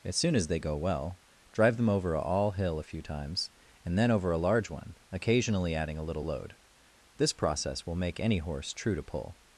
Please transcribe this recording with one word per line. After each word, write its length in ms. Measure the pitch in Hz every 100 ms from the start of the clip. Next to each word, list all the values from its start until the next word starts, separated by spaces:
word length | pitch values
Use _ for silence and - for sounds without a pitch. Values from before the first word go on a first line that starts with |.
As 120 | 95
soon 200 | - 175
as 120 | 139 78
they 120 | 82
go 160 | 78
well, 440 | 73 90 76 78 92 _ - -
drive 260 | - 110 117
them 120 | 117
over 240 | 101 90
a 80 | 78
all 300 | - 95 104
hill 280 | 95 92 78
a 40 |
few 180 | - 80
times, 500 | - 76 71 95 - - - -
and 140 | 87 90
then 100 | 120
over 220 | 110 90
a 60 | 82
large 320 | 87 113 98
one, 280 | 76 - - -
occasionally 640 | 95 - 123 117 101 87
adding 220 | 78 78 78
a 60 |
little 220 | 78 76
load. 320 | 78 69 - - _ _ - _ _ -
This 160 | 151
process 520 | - 82 76 73 67
will 100 | -
make 240 | 85 90 -
any 180 | 110 95
horse 360 | 82 69 -
true 220 | - 117
to 80 | 85
pull. 320 | - 71 50 - -